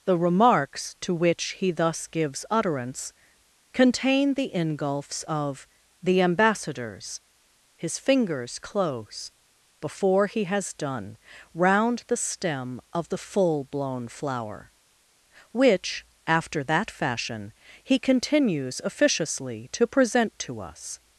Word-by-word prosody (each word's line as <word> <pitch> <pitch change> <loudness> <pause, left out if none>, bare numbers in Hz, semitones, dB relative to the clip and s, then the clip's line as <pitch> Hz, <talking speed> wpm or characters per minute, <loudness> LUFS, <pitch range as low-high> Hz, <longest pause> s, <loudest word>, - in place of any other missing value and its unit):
The 185 -2 +4
remarks 175 - +3
to 185 - -2
which 170 -1 +1
he 190 -2 +1
thus 165 -2 -1
gives 155 -4 -3
utterance 160 - -2 0.6
contain 265 +2 +4
the 270 0 -2
ingulfs 150 -5 -3
of 145 -3 -5 0.3
"The 185 0 +4
Ambassadors," 170 - 0 0.5
his 165 - -5
fingers 165 - +1
close, 145 - -5 0.5
before 195 +1 +2
he 210 +1 -3
has 200 +1 -2
done, 125 - -7 0.3
round 205 +7 +3
the 240 - 0
stem 130 - -3
of 170 -2 -4
the 190 - -4
full 165 -8 0
blown 135 -3 -6
flower; 115 - -7 0.8
which, 240 -6 +3 0.2
after 160 -1 +1
that 160 +10 +1
fashion, 115 -3 -4 0.3
he 265 0 +3
continues 245 - +1
officiously 145 - 0
to 235 - +4
present 240 -3 +3
to 120 -6 -7
us. - - -11
170 Hz, 115 wpm, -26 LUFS, 135-215 Hz, 0.8 s, The